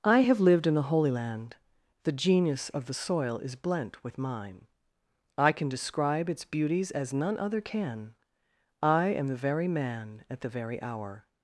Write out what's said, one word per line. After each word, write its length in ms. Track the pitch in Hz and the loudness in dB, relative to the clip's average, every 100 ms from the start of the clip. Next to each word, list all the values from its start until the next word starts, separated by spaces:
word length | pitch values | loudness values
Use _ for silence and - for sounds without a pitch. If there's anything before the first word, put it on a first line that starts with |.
I 180 | 208 247 | 6 6
have 200 | 254 233 | 6 6
lived 260 | 185 175 160 | 8 6 6
in 60 | |
the 160 | 151 139 | 2 2
Holy 220 | 160 151 | 2 2
Land 460 | 123 117 110 117 - _ _ _ _ | 0 -4 -6 -10 -16 _ _ _ _
the 80 | - | -4
genius 580 | 135 185 185 170 165 - | 0 4 4 4 0 -4
of 160 | 147 123 | -8 -6
the 80 | |
soil 420 | 135 - 175 127 117 | -8 -2 -2 -2 -4
is 180 | 131 | -6
blent 480 | 127 175 175 110 - | -6 -4 -2 -4 -8
with 140 | 123 - | -12 -6
mine. 500 | 131 120 101 92 _ _ _ _ _ _ _ - | -6 -6 -10 -14 _ _ _ _ _ _ _ 2
I 160 | 147 | 2
can 160 | 151 147 | 4 -4
describe 640 | 131 - - 143 151 170 | -4 -6 -2 0 0 -2
its 160 | 160 - | -6 -6
beauties 440 | 151 151 175 190 | -2 0 0 -2
as 220 | 139 127 | -4 -4
none 240 | 135 165 214 | -2 -2 -2
other 240 | 202 214 | -2 -4
can. 540 | 208 214 175 113 110 - _ _ _ _ _ _ | -4 -4 -4 -6 -12 -18 _ _ _ _ _ _
I 260 | 151 160 185 | 2 4 2
am 180 | 202 139 | 0 -2
the 100 | 127 | -2
very 320 | 139 151 180 | -2 0 0
man 560 | 160 127 117 110 107 - | -2 -2 -6 -10 -16 -12
at 100 | 127 | -8
the 80 | 123 | -6
very 320 | 120 113 120 | -6 -6 -6
hour. 460 | 120 113 101 101 _ _ | -6 -8 -8 -12 _ _